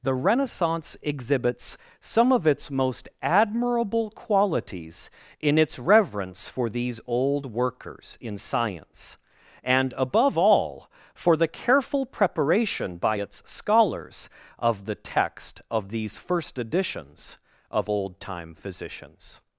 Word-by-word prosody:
The 135 - +1
Renaissance 175 - 0
exhibits 130 -3 -2 0.2
some 240 +3 +3
of 195 -11 +2
its 145 -1 +2
most 130 -2 -1
admirable 230 +2 +2
qualities 190 - -1 0.3
in 150 +1 +3
its 155 - +2
reverence 105 - +3
for 120 -3 -2
these 120 0 -3
old 135 +4 0
workers 125 0 -5
in 110 -4 -7
science 105 -6 -4 0.4
and 130 +1 +2
above 215 - +3
all 205 +5 +3 0.2
for 170 -2 +3
the 165 0 +2
careful 270 - +2
preparation 195 - +1
by 110 +5 +1
its 100 -1 -5
scholars 215 -3 +1 0.3
of 115 -4 0
the 105 - -3
text - - -3
of 110 -4 -2
these 110 -2 -5
first 170 -7 -3
editions 115 - -4 0.3
of 105 - -1
old 100 -2 -2
time 85 -4 -9
physicians. 90 +4 -12
135 Hz, 120 wpm, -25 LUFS, -, 0.4 s, some